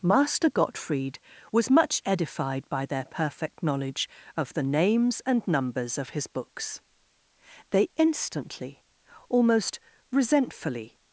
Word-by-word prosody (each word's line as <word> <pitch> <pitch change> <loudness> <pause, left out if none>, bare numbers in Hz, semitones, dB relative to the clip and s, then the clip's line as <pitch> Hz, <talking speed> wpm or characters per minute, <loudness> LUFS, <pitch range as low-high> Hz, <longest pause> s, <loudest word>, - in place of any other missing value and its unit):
Master 280 - +4
Gottfried 135 - -1 0.3
was 230 +2 +3
much 315 +4 +5
edified 155 -8 -2
by 135 -1 -2
their 135 -1 -3
perfect 155 +1 -5
knowledge 140 -4 -1 0.3
of - - -3
the - - -1
names 210 - +3
and 250 -4 +2
numbers 130 - -1
of 140 0 -5
his 150 - -4
books. 435 -1 -7 0.9
They 385 - +4
instantly, 320 -1 -1 0.4
almost 235 -4 +3 0.3
resentfully 250 - 0
175 Hz, 115 wpm, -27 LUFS, -, 0.9 s, much